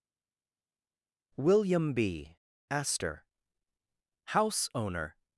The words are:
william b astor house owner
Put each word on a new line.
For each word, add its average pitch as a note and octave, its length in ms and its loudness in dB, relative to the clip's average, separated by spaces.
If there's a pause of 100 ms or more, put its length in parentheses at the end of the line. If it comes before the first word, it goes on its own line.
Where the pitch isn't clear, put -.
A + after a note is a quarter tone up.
(1300)
william F3 600 2
b E2+ 420 -2 (320)
astor A2+ 560 -4 (1080)
house G#3+ 380 0
owner F2 460 -4 (180)